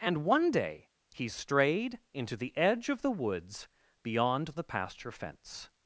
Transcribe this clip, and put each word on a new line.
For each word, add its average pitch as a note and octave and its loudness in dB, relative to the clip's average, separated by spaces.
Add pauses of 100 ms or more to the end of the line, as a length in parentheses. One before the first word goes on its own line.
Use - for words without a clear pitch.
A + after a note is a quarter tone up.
And E3+ 0
one D4+ 4
day F#2+ -2 (240)
he A#2+ -4
strayed C#3+ 2 (140)
into B2 -6
the B2 -6
edge G#3 2
of C#4 -2
the C#4 0
woods G2+ -4 (360)
beyond B2 0
the E3 -8
pasture - -6
fence. - -12 (140)